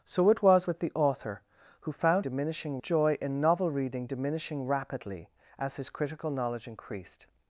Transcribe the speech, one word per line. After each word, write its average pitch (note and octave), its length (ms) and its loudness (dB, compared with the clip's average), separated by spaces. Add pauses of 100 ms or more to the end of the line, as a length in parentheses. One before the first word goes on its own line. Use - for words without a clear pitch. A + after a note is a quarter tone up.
So F#3 240 4
it A3 120 4
was F#3 260 6
with F3 140 -4
the E3 140 -2
author, C3 480 0 (400)
who D#3 100 -6
found F3 340 2
diminishing C#3+ 600 -4
joy D#3 420 2
in C#3 200 -4
novel E3+ 300 2
reading B2+ 360 -2
diminishing C#3 600 -4
rapidly B2+ 640 -6 (280)
as C3+ 180 -4
his C3+ 140 -6
critical D3+ 400 -6
knowledge B2 380 -4
increased. - 580 -12 (240)